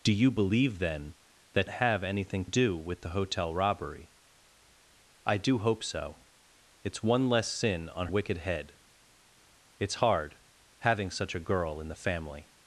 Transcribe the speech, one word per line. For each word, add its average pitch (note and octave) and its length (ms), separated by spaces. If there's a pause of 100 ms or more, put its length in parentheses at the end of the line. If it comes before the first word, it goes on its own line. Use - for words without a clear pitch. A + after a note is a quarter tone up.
Do A2+ 80
you A2+ 200
believe G#2+ 480
then D#2 360 (380)
that G2 160
have A2 360
anything F#2+ 420
do A#2+ 320
with E2+ 240
the E2+ 100
hotel F#2 440
robbery? F#2 560 (1120)
I G#2+ 120
do B2+ 220
hope A2 240
so. D2+ 360 (640)
It's - 200
one B2 260
less A#2 220
sin E2+ 400
on F2+ 180
wicked F#2 320
head. D#2+ 360 (1040)
It's - 180
hard, E2+ 420 (400)
having G#2 320
such - 240
a F2+ 60
girl D#2+ 400
in D#2 80
the D#2 60
family!" D#2 580 (140)